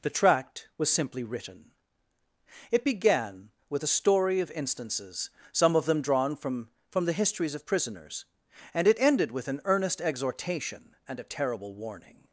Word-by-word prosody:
The 150 - -2
tract 165 -7 +3
was 155 -1 +5
simply 135 -5 +1
written. 120 +1 -10 1.0
It 235 0 +3
began 115 - +1 0.2
with 145 +1 -3
a 155 - +4
story 190 -1 +3
of 180 - -2
instances, 115 - -4 0.2
some 165 0 +5
of 160 - +3
them 160 -1 +2
drawn 135 +1 +1
from 130 -5 -6 0.2
from 185 -2 -1
the 170 - +1
histories 185 -6 0
of 150 0 -10
prisoners, 110 - -3 0.5
and 170 +1 0
it 215 +2 +7
ended 275 - +4
with 130 +1 -6
an 135 +1 -4
earnest 190 -1 +1
exhortation 155 +2 -4
and - - -9
a - - -12
terrible 100 -5 -4
warning. 110 0 -13
150 Hz, 160 wpm, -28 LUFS, 125-185 Hz, 1.0 s, it